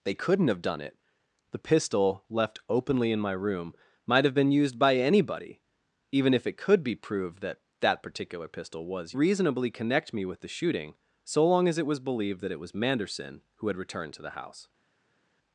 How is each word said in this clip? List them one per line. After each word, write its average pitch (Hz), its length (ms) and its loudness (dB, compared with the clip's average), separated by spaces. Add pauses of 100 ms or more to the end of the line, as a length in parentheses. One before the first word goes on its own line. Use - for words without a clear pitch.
They 98 100 -4
couldn't 180 340 2
have 95 140 2
done 82 200 -2
it. 71 140 -10 (560)
The 107 80 -8
pistol, 107 680 2
left 110 300 -2 (100)
openly 123 420 2
in 110 80 0
my 101 140 -2
room, 92 400 -4 (320)
might 127 200 4
have 139 80 4
been 139 180 4
used 139 280 2
by 135 160 6
anybody, 127 640 2 (520)
even 135 220 4
if 123 140 2
it 95 100 -4
could 196 260 2
be 117 120 -2
proved 92 460 -6
that 92 180 -6 (220)
that 101 200 2
particular 87 460 -12
pistol 82 380 -10
was 87 280 -8
reasonably 143 600 0
connect 120 420 -2
me 101 120 -2
with 90 160 -8
the 80 60 -12
shooting 90 460 -4 (300)
so 151 220 2
long 180 220 4
as 160 100 2
it 165 80 0
was 147 140 -2
believed 110 420 -2
that 95 100 -4
it 78 80 -6
was 87 160 -12
Manderson 98 680 -4 (160)
who 110 100 -4
had 95 100 -2
returned 85 380 -10
to - 60 -18
the 76 100 -10
house. - 360 -16 (880)